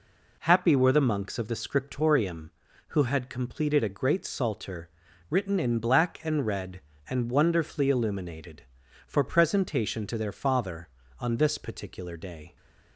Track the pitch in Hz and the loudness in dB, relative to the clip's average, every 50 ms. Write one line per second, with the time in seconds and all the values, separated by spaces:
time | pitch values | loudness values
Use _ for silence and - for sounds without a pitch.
0 | _ _ _ _ _ _ _ _ - 165 175 180 - - 147 131 127 131 131 151 | _ _ _ _ _ _ _ _ 4 4 4 4 6 4 4 6 6 6 6 6
1 | 139 120 104 101 98 - - - 113 110 117 - - - - 139 131 - - - | 4 4 2 0 -2 -6 -6 -6 -4 -4 -4 -6 -6 -2 -2 -2 -2 -2 -4 -2
2 | 151 156 151 135 104 92 85 82 80 78 _ _ _ _ _ - _ _ - 156 | 2 2 4 2 2 0 -4 -8 -12 -14 _ _ _ _ _ -20 _ _ 0 0
3 | 135 117 139 135 127 131 - 123 123 123 - - 156 147 147 147 113 101 98 - | 2 2 0 -4 -4 -4 -6 -6 -6 -6 -4 -2 -2 2 2 2 0 0 -4 -2
4 | - 131 165 190 - - - - 131 113 101 - - - 92 85 82 - _ _ | 0 0 0 0 -2 -10 -4 -2 -2 -2 -2 -4 -8 -8 -8 -8 -10 -12 _ _
5 | _ _ - _ - _ 151 190 208 190 202 190 143 120 120 117 107 117 123 151 | _ _ -20 _ -6 _ -2 0 0 0 0 0 2 2 0 0 2 4 4 4
6 | 170 175 - - - 160 156 151 127 107 101 98 92 92 92 92 _ _ _ _ | 4 2 -4 -8 -4 -2 -2 0 0 0 -2 -2 -4 -6 -10 -14 _ _ _ _
7 | _ - 131 127 120 120 120 143 156 170 170 170 147 - - - 143 135 135 123 | _ -4 -2 -2 -2 2 2 2 2 4 2 0 -2 -2 -2 0 2 2 2 2
8 | 117 107 101 98 90 87 80 80 78 82 78 - - _ _ - _ _ - - | 0 0 -2 -4 -6 -6 -8 -10 -12 -14 -16 -16 -20 _ _ -20 _ _ -20 -20
9 | - _ - 147 131 - - 175 170 165 - 196 185 - - 131 107 - - 113 | -20 _ 0 0 0 2 4 4 4 4 2 0 0 0 0 -2 -2 0 -4 -6
10 | 104 98 120 107 110 104 98 - - 139 131 127 104 95 85 78 85 _ _ _ | -6 -4 -4 -4 -4 -4 -6 -2 0 0 0 2 0 -2 -8 -10 -12 _ _ _
11 | _ - - - 123 120 117 117 151 147 - - - - - - - 120 - - | _ -20 -12 -6 -2 -2 2 2 2 0 0 -4 -8 -10 -8 -8 -12 -12 -10 -10
12 | 90 87 85 82 87 90 85 78 78 78 _ _ _ _ _ _ _ _ _ | -8 -8 -8 -8 -8 -10 -10 -10 -14 -18 _ _ _ _ _ _ _ _ _